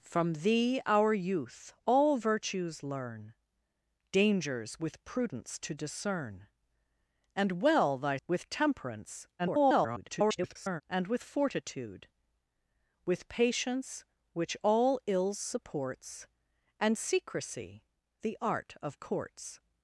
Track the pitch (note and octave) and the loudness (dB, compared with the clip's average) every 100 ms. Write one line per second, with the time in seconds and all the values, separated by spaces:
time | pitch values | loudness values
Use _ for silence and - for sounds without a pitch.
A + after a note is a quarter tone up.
0 | - E3+ E3+ D#3 F#3 A#3 A#3+ B3+ - G#3 | 0 0 0 2 2 4 2 0 2 4
1 | G#3+ A3 F3 F#3 A#2+ - - _ - C4 | 4 2 0 -2 -4 -12 -20 _ 2 6
2 | D4+ C#4 A3 G#3+ - F#3+ F3 D#3 C#3+ C#3 | 6 4 2 0 -2 -4 -4 -6 -6 -6
3 | B2 A2 G#2+ - _ _ _ _ _ _ | -6 -10 -14 -20 _ _ _ _ _ _
4 | _ F#3+ G#3 G3 D3 B2+ G#2+ - D#3 - | _ 4 4 4 0 -4 -6 -6 -6 -6
5 | - B3+ A#3+ A#2+ - - - D3 D3+ - | -6 -2 -2 -4 -10 -12 -8 -6 -6 -4
6 | G#3 F#3 B2+ F#2 G2+ _ _ _ _ _ | -4 -4 -6 -10 -18 _ _ _ _ _
7 | _ _ _ - G3+ F3 C4 D#4 D#3 C3+ | _ _ _ 0 0 4 4 6 4 2
8 | C#3+ C#3 - F3 - - D4+ - B2+ A2 | 0 -2 0 -2 -2 0 2 2 -6 -8
9 | - - - _ F3+ D4 C#4 A#3+ C#3 A#2+ | -12 -16 -18 _ 0 4 6 6 2 -2
10 | - - G#3 - - - G3 E3+ _ F#3 | -8 0 0 2 -4 -6 -6 -6 _ -4
11 | F#3 A#3+ - D4 C#4+ E3 - C#3 A2+ F#2 | -2 -4 -2 0 0 0 -6 -8 -10 -12
12 | - _ _ _ _ _ _ _ _ _ | -20 _ _ _ _ _ _ _ _ _
13 | - F3+ - - A#3+ - B3+ B3+ - - | -2 -2 -2 2 2 4 -2 -4 -6 -14
14 | - _ _ E3+ E3 - G#3 A3 B3+ C#4 | -18 _ _ -4 -4 0 2 4 4 2
15 | - F#3+ F#3+ G3+ - - - D3+ C3 - | 0 0 0 -2 -6 -8 -6 -4 -4 -8
16 | - - - _ _ _ _ _ G#3+ A3 | -14 -16 -20 _ _ _ _ _ 0 0
17 | - F#4 - D#3 - - F2+ G2+ _ _ | 0 -2 0 -6 -6 -10 -12 -16 _ _
18 | _ _ A3 - A3+ D#3 - - D3 - | _ _ -8 -4 -2 -2 -6 -10 -10 -10
19 | - F3+ G2+ - - - _ _ | -6 -4 -4 -12 -16 -16 _ _